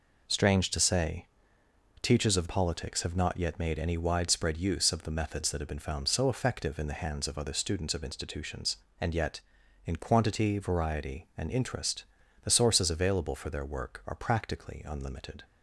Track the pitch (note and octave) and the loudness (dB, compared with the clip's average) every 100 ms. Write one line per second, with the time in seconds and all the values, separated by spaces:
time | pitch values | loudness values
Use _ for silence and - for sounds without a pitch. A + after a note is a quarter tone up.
0 | _ _ _ - G#2 F#2+ F2+ E2 - F#2 | _ _ _ 4 6 6 4 2 2 2
1 | D#2+ E2+ - _ _ _ _ _ _ - | 0 -4 -12 _ _ _ _ _ _ -8
2 | - A#2+ A2+ F#2 E2 G2 F2 E2 - - | 4 6 6 2 2 0 0 0 -4 -4
3 | F2+ F2+ F2 - E2+ E2 E2 D#2 E2 E2+ | -2 0 0 0 -2 0 -2 0 0 0
4 | E2+ F2 E2+ - E2+ D#2+ F#2+ D#2+ - E2+ | 0 0 2 2 0 0 0 2 0 0
5 | - D#2+ D2+ C#2+ - D2+ C#2+ D2 - D2 | -4 -4 -4 -4 -4 -4 -6 -6 -6 -4
6 | C#2+ - C3+ - B2+ - D#2+ C#2+ D2+ - | 0 2 2 2 -2 0 -4 -2 -4 -2
7 | E2 C#2+ C#2 C#2 C#2+ C#2+ - G2 D#2 D#2+ | -4 -4 -4 -4 -4 -4 -2 -2 -2 -4
8 | D2+ - - - D2+ - - - _ _ | -6 -10 -8 -8 -8 -6 -6 -6 _ _
9 | F2+ E2 D2+ - _ _ _ _ - E2+ | -2 0 -2 -4 _ _ _ _ -6 -6
10 | - A2+ G#2+ - G#2+ G2+ F#2+ F2 D#2+ D2+ | 4 4 4 2 0 0 0 0 2 -2
11 | C#2+ D2 - - E2 C3 A#2+ - - - | -4 -8 -12 -8 -2 -2 -2 -4 -4 -6
12 | - _ _ _ - - A#2+ - F2 E2 | -12 _ _ _ 2 6 6 6 2 2
13 | F#2 G2 D2+ C2 - C#2+ C#2 C#2 B1 - | 2 2 0 -4 -4 -4 -4 -6 -8 -10
14 | - - - A2+ - - - - - D2 | -10 -6 0 0 0 -8 -8 -14 -8 -6
15 | C2+ C2 - D2 - _ | -6 -8 -12 -16 -18 _